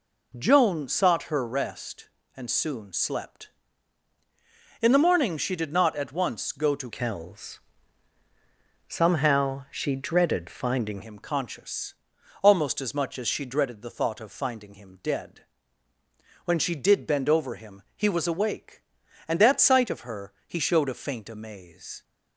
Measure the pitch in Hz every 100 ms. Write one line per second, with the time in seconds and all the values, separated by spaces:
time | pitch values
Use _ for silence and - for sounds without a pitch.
0 | _ _ _ 123 143 285 233 165 135 -
1 | 185 165 - 147 117 131 117 - - -
2 | - _ _ - 123 - 160 123 104 -
3 | - 131 - _ - _ _ _ _ _
4 | _ _ _ _ _ _ _ - 233 277
5 | 339 359 226 156 - 170 156 170 170 143
6 | 135 151 175 110 - - 151 143 127 -
7 | 120 92 85 101 - - _ _ _ _
8 | _ _ _ _ _ _ _ _ _ -
9 | 170 160 151 143 139 135 135 - - 135
10 | - 170 170 98 85 - 123 127 107 101
11 | 107 104 - 143 123 - - - - _
12 | _ _ _ - 202 190 143 - 131 143
13 | 135 - 117 - 131 135 139 107 117 -
14 | 127 107 104 - 131 117 101 101 98 92
15 | 147 131 92 - _ _ _ _ _ _
16 | _ _ _ _ - 170 - 156 151 185
17 | 120 143 135 160 135 101 110 95 _ _
18 | 208 170 175 165 214 127 - - _ _
19 | _ - - 165 226 269 - 262 247 147
20 | 127 104 98 _ _ 170 - 170 135 120
21 | - 123 101 107 110 101 90 87 - -
22 | _ _ _